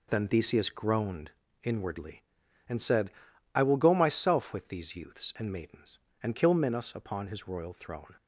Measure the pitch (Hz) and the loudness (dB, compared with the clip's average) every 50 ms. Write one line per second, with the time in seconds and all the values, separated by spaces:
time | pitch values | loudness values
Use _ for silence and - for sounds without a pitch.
0 | _ _ - 104 104 101 - 113 110 - - 113 98 - - - - 107 110 110 | _ _ 0 0 2 4 2 2 4 4 2 2 2 0 -4 -2 0 0 2 2
1 | 107 98 90 80 76 - _ _ _ _ _ _ - 120 117 107 95 90 80 82 | 0 -2 -6 -8 -10 -14 _ _ _ _ _ _ -4 -4 -2 -2 -2 -4 -6 -6
2 | 73 80 - - _ _ _ _ _ _ _ _ _ - 120 117 - - 127 110 | -10 -12 -16 -18 _ _ _ _ _ _ _ _ _ -8 -4 -4 0 2 2 2
3 | 101 95 - - - - _ _ _ _ _ 131 135 135 139 135 139 165 185 185 | 2 -2 -8 -20 -20 -20 _ _ _ _ _ 2 4 4 4 6 6 6 6 6
4 | 165 151 - - - 185 175 135 - - - 98 - _ 98 90 80 - - 90 | 4 2 2 0 2 2 2 2 0 -4 -10 -10 -8 _ -10 -10 -10 -10 -10 -12
5 | 76 - - - - - - - 110 104 95 87 78 - - - - - - _ | -12 -14 -14 -12 -12 -12 -8 -6 -6 -6 -6 -6 -8 -12 -18 -20 -20 -20 -20 _
6 | _ _ _ _ - 120 113 - - 170 180 170 147 127 117 120 117 - - 104 | _ _ _ _ -6 -6 0 4 4 6 6 4 2 0 0 -2 -6 -8 -12 -12
7 | - - 104 98 101 95 107 101 - - 92 87 82 87 90 _ - - 82 78 | -10 -8 -6 -6 -6 -8 -10 -10 -8 -8 -8 -8 -8 -8 -12 _ -12 -12 -12 -12
8 | - - - - _ | -12 -18 -20 -20 _